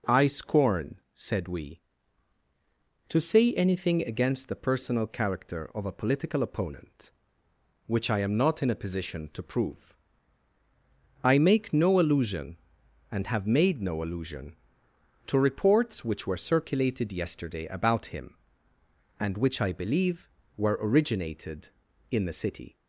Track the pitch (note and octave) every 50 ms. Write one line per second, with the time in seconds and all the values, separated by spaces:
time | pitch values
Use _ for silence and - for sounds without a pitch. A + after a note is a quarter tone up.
0 | - - A#2+ C3 C#3+ C#3 - - - - - D3+ C#3 A#2 G2 E2+ D2 - - -
1 | _ _ _ - - - A2+ F#2+ F2 F2+ F2+ E2+ D2+ C#2+ D#2+ _ _ _ _ _
2 | _ _ _ _ _ _ _ _ _ _ _ _ _ _ _ _ _ _ _ _
3 | _ _ - E3 - - - A3 A#3 A#3+ - F3+ F3+ F#3 F#3 F3+ - F3 E3+ E3+
4 | - - A2 A#2+ B2 B2+ C#3 - - - G2+ - - C3 C3 B2+ - - B2 A#2
5 | A2 A2 - - A2 G2+ F#2+ - - - F2+ E2 D#2 - - - G2 G2 - -
6 | - G#2+ C#3 C3+ - D3 - C#3+ B2+ G#2+ - - G2 D#2 C2 - - _ _ _
7 | - - _ _ _ _ _ _ _ _ _ _ _ _ _ _ _ - A2+ A#2
8 | - - A2+ G2+ G2+ G2+ G#2 A2 C3 D#3 D3+ - C#3 B2 A2 - - G2 F#2 F#2+
9 | F2+ - - E2 D#2 D#2 _ - - - - B2+ G#2+ D#2 - - _ _ _ _
10 | _ _ _ _ _ _ _ _ _ _ _ _ _ _ _ _ _ _ _ _
11 | _ _ _ _ - B2+ C3+ C#3+ D3+ F3+ G#3 G#3+ - - - D3+ D#3+ F#3 F#3+ F#3
12 | E3+ D3+ D3 C#3+ B2 G2+ F#2+ D#2+ C#2 C#2+ E2+ _ _ _ _ _ _ _ _ _
13 | _ _ A2 G2 F#2+ - A#2 G#2+ F#2+ G#2+ A2+ C#3 F3 F#3+ E3+ B2 G2 F2+ E2 D#2+
14 | D#2+ E2+ F2 E2+ E2 D#2 D2+ C2+ C2+ C#2+ - _ _ _ _ _ _ _ _ _
15 | _ _ _ _ _ - - C3+ C3+ C3+ C3+ - - G3 G3+ A3 A#3+ A#3 - -
16 | - A#2 G#2 - - G#2 F#2 - - - E3 E3 - - C#3 C3+ C3 C3 B2+ -
17 | B2 G#2 F#2+ F2 E2+ - - - F2+ E2 E2 D#2+ D#2+ E2 F#2 F#2 - A2+ A#2 A2+
18 | - - - D2+ B1+ - _ _ _ _ _ _ _ _ _ _ _ _ _ _
19 | _ _ _ _ G#2 G2+ F#2 G2+ B2 C3+ - - A2+ F#2+ F2 - F2+ G2+ C3 F3
20 | F#3+ F3+ F3 E3+ - _ _ _ _ _ _ - G#2 G#2 G#2 - G#2+ G#2 A#2 D#3
21 | D3+ - A2+ F#2+ F2 D#2+ D#2+ - - D#2+ D#2 D#2 - - _ _ _ _ _ _
22 | _ _ B2 A2 F#2+ F2+ D#2+ - - G2+ - - B1 - _ _ _